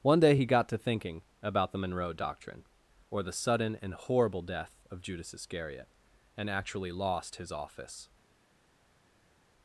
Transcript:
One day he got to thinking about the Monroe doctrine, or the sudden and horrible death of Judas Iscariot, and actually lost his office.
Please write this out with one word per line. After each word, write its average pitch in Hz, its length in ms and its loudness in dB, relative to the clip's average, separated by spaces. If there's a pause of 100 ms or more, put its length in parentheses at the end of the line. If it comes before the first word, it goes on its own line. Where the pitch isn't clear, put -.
One 151 180 6
day 151 160 10
he 139 120 4
got 120 240 4
to 113 80 -2
thinking 95 460 -2 (180)
about 98 320 0
the 107 40 -2
Monroe 90 360 -2
doctrine, - 500 -8 (460)
or 101 120 -2
the 90 120 -6
sudden 113 480 0
and 95 100 -6
horrible 107 480 2
death 87 380 -8 (120)
of 90 120 -12
Judas 87 320 -10
Iscariot, 78 560 -10 (480)
and 104 100 -4
actually 95 440 -4
lost 92 440 -2
his 87 160 -10
office. - 580 -12 (1600)